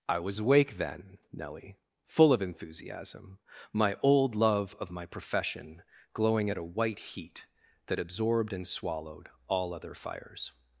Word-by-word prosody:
I 85 - +1
was 100 +4 -2
awake 135 +1 +5
then, 95 +2 -6
Nellie, - - -11 0.3
full 160 -3 +8
of 120 - +2
enthusiasm, 90 +2 -7 0.3
my 105 -2 +2
old 135 -4 +5
love 105 -2 +3
of 90 - -7
my 90 -1 -8
profession 85 -1 -4 0.3
glowing 110 -1 +2
at 100 - -2
a - - -5
white 110 +5 -2
heat - - -11 0.4
that - - -2
absorbed 110 +4 0
and 90 -1 -5
swallowed 80 -3 -4 0.2
all 90 -2 0
other 85 - -10
fires. - - -8
100 Hz, 145 wpm, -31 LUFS, 90-110 Hz, 0.4 s, full